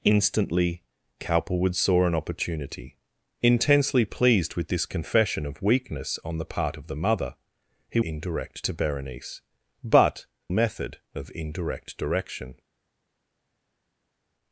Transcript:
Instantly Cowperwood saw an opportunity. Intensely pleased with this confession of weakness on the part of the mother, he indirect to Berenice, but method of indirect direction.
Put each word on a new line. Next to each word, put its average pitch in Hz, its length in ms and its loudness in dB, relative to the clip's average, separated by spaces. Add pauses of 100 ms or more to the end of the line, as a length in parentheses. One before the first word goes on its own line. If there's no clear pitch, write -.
Instantly 90 800 2 (360)
Cowperwood 90 560 0
saw 90 320 2
an 85 80 2
opportunity. 78 840 -6 (440)
Intensely 120 640 4
pleased 117 500 2
with 85 120 -2
this - 180 -2
confession 90 600 0
of 71 160 -8
weakness 95 640 -2
on 82 140 -4
the 80 80 -4
part 76 320 -2
of 73 100 -12
the 78 80 -6
mother, 80 400 0 (540)
he - 120 0
indirect 78 640 -6
to 92 80 -2
Berenice, 69 680 -4 (420)
but 113 420 4 (260)
method 92 480 -2 (160)
of 73 200 -8
indirect 78 640 -6
direction. 76 580 -4 (2000)